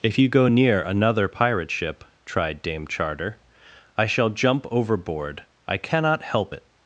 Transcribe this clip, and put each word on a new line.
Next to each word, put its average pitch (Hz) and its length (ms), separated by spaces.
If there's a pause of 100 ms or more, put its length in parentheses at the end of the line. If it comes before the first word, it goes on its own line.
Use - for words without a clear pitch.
"If 113 160
you 131 120
go 127 180
near 120 360
another 101 460
pirate 110 440
ship," - 320 (220)
tried 80 360
Dame 78 260
Charter, 80 500 (600)
"I 110 80
shall 113 240
jump 127 420
overboard; 87 720 (240)
I 98 100
cannot 156 440
help - 340
it." - 140 (180)